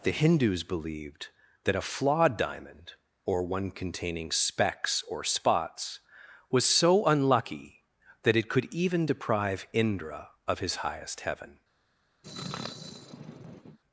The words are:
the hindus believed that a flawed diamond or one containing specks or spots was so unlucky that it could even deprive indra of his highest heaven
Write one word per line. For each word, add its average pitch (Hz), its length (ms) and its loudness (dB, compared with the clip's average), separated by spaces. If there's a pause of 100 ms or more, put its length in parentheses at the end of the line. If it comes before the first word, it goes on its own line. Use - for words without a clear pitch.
the 95 80 2
hindus 127 520 4
believed 78 640 -6 (380)
that 95 100 2
a 92 60 0
flawed 143 540 2
diamond 73 580 -6 (300)
or 92 200 2
one 95 260 -2
containing 85 600 -6
specks - 760 0
or 76 160 -6
spots - 760 -2 (500)
was 127 160 2
so 185 400 4
unlucky 127 800 2 (400)
that 113 120 6
it 113 140 2
could 123 240 0
even 170 320 0
deprive 104 680 -2
indra 85 560 -2 (180)
of 92 140 -2
his 87 160 -4
highest 76 440 -8
heaven - 380 -8 (2250)